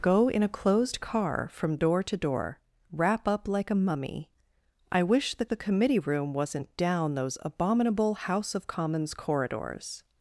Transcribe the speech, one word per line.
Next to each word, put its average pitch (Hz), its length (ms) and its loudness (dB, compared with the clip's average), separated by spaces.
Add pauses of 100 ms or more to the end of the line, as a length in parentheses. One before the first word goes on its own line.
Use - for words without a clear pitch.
"Go 202 280 4
in 208 120 2
a 208 80 2
closed 214 500 2
car - 520 -2
from 156 260 -2
door 165 240 2
to 196 160 -4
door. 127 420 -2 (320)
Wrap 175 360 0
up 208 200 -2
like 202 220 0
a 214 60 2
mummy. 160 560 -2 (600)
I 180 120 4
wish 233 320 2
the 240 100 -2
the 214 100 -2
Committee 214 420 2
room 143 360 0
wasn't 143 420 -4
down 170 380 0
those 131 280 -2
abominable 214 720 0
House 196 400 -4
of 190 140 -6
Commons 160 460 -2
corridors...." - 920 -4 (160)